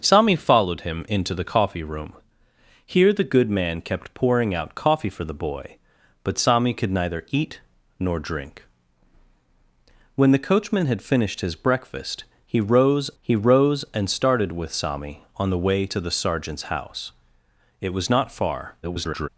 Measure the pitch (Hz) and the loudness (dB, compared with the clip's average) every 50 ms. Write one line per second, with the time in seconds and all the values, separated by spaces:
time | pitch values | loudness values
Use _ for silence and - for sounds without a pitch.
0 | - - 196 208 226 220 185 - - - 131 113 101 90 87 80 - 87 80 82 | 4 6 6 6 6 4 2 2 4 6 6 6 6 2 -4 -4 -6 -6 -6 -6
1 | 82 - 107 98 87 - 92 87 87 - - 117 104 95 - 87 80 76 78 78 | -4 -2 -2 -2 -2 -2 -4 -4 -6 0 2 2 2 2 -2 -8 -8 -8 -8 -8
2 | 76 82 - - _ _ _ _ _ _ _ _ _ _ _ _ _ - - 185 | -10 -12 -14 -20 _ _ _ _ _ _ _ _ _ _ _ _ _ -2 2 4
3 | 185 202 202 202 190 139 - 127 123 110 101 98 90 85 82 85 - - 98 90 | 4 4 4 2 -2 2 4 2 4 4 0 0 0 -2 -4 -6 -4 -6 -6 -6
4 | - - _ - - 123 123 120 120 107 92 82 80 - - - - 156 156 151 | -6 -14 _ -2 0 2 2 2 0 0 -2 -4 -6 -8 -12 -2 0 0 0 0
5 | - 98 - - 87 78 78 73 82 76 71 67 - - - _ _ _ _ _ | -2 -8 -6 -6 -8 -8 -8 -8 -6 -8 -6 -8 -12 -16 -20 _ _ _ _ _
6 | _ _ _ _ _ 95 95 - - 131 120 117 120 123 117 - 123 98 95 95 | _ _ _ _ _ -6 -4 0 2 2 2 4 2 0 -2 -2 -4 -2 0 -2
7 | 87 87 85 80 - - - 139 156 - - - _ _ _ _ _ _ _ _ | -2 -2 -4 -8 -8 -4 -4 -4 -4 -4 -8 -20 _ _ _ _ _ _ _ _
8 | 92 90 85 82 76 - 82 73 69 69 - - - _ _ _ _ _ _ _ | -4 -2 -2 -4 -4 -6 -8 -8 -8 -12 -18 -20 -20 _ _ _ _ _ _ _
9 | _ _ _ - _ _ _ _ _ _ _ _ _ _ _ _ _ _ _ _ | _ _ _ -20 _ _ _ _ _ _ _ _ _ _ _ _ _ _ _ _
10 | _ _ _ - 139 135 135 135 - - 190 214 214 - 220 196 175 135 120 98 | _ _ _ 4 6 6 6 4 4 2 2 2 2 0 0 0 2 0 0 -2
11 | - - 139 123 110 95 - - - 90 80 - - 127 127 127 - - - 65 | 0 0 2 2 2 0 -2 -4 -4 -4 -6 -2 0 0 0 0 -2 -10 -12 -10
12 | - - - - - _ _ _ _ _ - 117 104 101 120 123 131 139 143 143 | -8 -10 -10 -12 -14 _ _ _ _ _ 0 0 2 4 4 4 4 4 2 0
13 | 139 - - _ _ - 120 107 101 120 127 135 139 143 143 135 - - - 110 | -2 -6 -12 _ _ 0 0 2 4 6 6 6 6 4 2 -2 -6 -6 -4 -4
14 | 98 92 - - - 131 127 117 104 87 85 85 85 78 - - - 78 71 71 | -2 -2 -2 0 0 0 2 2 0 -2 -2 -6 -8 -6 -6 -6 -4 -4 -4 -6
15 | 73 73 71 - _ _ _ - 98 95 92 87 87 95 95 98 98 95 - 104 | -8 -12 -14 -16 _ _ _ -4 -2 0 0 0 2 0 0 0 -2 -4 -6 -6
16 | 85 87 - - - 95 82 80 - 80 76 71 - - 78 71 - - - - | -6 -4 -6 -4 -2 -2 -4 -4 -6 -8 -10 -10 -8 -6 -6 -6 -6 -10 -14 -14
17 | - - _ _ _ _ _ _ _ _ _ _ _ _ _ _ - 92 90 95 | -14 -14 _ _ _ _ _ _ _ _ _ _ _ _ _ _ -6 -4 -2 -4
18 | 87 - 120 127 127 - - - 101 85 71 64 64 - - _ - 87 87 82 | 0 2 2 0 0 -2 -4 -4 -2 -2 -2 -6 -10 -14 -16 _ -10 -8 -6 -4
19 | - 82 73 - 78 69 _ | -4 -4 -4 -4 -6 -6 _